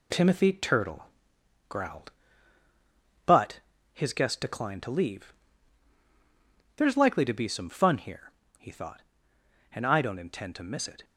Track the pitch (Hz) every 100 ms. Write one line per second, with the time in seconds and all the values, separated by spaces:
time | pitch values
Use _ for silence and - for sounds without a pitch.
0 | _ - 180 180 196 190 - 120 95 73
1 | - _ _ _ _ _ _ 101 87 69
2 | - _ _ _ _ _ _ _ _ _
3 | _ _ - 165 107 - _ _ _ -
4 | 143 - 131 - 127 - 107 95 117 143
5 | 147 95 - _ _ _ _ _ _ _
6 | _ _ _ _ _ _ _ - 294 269
7 | 277 - 123 107 110 - 90 - 185 139
8 | - 87 - _ _ _ - - 82 -
9 | _ _ _ _ _ _ _ - 123 156
10 | 127 92 85 - 98 85 90 147 - -
11 | -